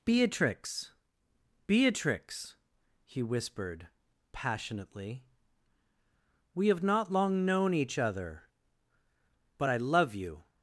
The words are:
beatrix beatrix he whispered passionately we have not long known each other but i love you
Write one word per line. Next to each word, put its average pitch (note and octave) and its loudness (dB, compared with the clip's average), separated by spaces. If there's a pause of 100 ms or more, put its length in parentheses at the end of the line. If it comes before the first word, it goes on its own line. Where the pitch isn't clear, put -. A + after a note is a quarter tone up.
beatrix - 0 (760)
beatrix G3+ 0 (500)
he - -6
whispered G2 -6 (440)
passionately A2 -8 (1300)
we G3 4
have F3+ 2
not G3+ 2
long F#3+ 2
known F#3 2
each D3 0
other F#2 -2 (1120)
but C#3 -2
i B2+ 0
love C3+ 2
you E2+ -8 (200)